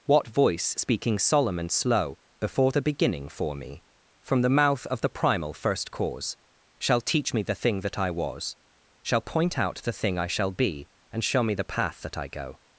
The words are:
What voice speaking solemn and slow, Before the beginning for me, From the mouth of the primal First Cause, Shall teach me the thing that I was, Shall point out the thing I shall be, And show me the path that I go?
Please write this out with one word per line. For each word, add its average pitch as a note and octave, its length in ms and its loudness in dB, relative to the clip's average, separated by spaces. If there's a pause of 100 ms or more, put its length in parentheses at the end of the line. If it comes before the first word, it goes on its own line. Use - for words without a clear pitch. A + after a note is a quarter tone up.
What D3 220 4
voice G#2+ 500 2
speaking A2 420 0
solemn A#2 400 2
and E2+ 120 -2
slow, G2 460 0 (220)
Before C3 320 2
the C#3+ 100 0
beginning A2 480 0
for D2+ 260 -4
me, C#2 280 -10 (380)
From B2+ 200 2
the B2 80 4
mouth C#3+ 380 2
of B2+ 140 -2
the - 80 0
primal F2 440 0
First - 380 -2
Cause, C#2+ 460 -4 (420)
Shall A#2+ 220 2
teach - 320 -2
me A2 100 0
the G2 120 -2
thing G2+ 280 0
that G2 160 -4
I F#2+ 120 0
was, D2+ 460 -4 (460)
Shall A#2+ 200 0
point E3 360 0
out F#2+ 240 -2
the A#2 100 -2
thing F#2+ 260 -2
I F2 100 -2
shall G2 240 -2
be, E2+ 360 -2 (240)
And A2 120 -4
show B2+ 200 2
me A2 100 0
the F#2+ 100 -2
path - 380 -4
that - 140 -8
I C#2+ 120 -6
go? C#2 320 -10 (200)